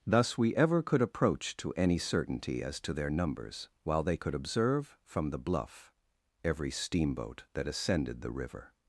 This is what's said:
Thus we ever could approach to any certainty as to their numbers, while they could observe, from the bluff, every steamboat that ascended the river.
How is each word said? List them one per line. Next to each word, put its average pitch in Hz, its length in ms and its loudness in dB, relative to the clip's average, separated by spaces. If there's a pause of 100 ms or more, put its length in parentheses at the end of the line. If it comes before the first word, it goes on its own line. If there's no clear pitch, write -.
Thus 113 320 4
we 113 180 2
ever 165 280 4
could 143 200 2
approach - 560 0
to - 160 -6
any 87 240 4
certainty 67 640 -2
as 71 180 -8
to 80 120 -4
their 73 160 -2
numbers, 73 580 -2 (160)
while 80 180 2
they 82 140 2
could - 180 -4
observe, 117 720 -2
from 78 260 -2
the 69 80 -4
bluff, 65 540 -4 (520)
every 78 260 0
steamboat 65 720 -2 (100)
that 69 140 -4
ascended 65 540 0
the 58 100 -6
river. 62 400 -8 (160)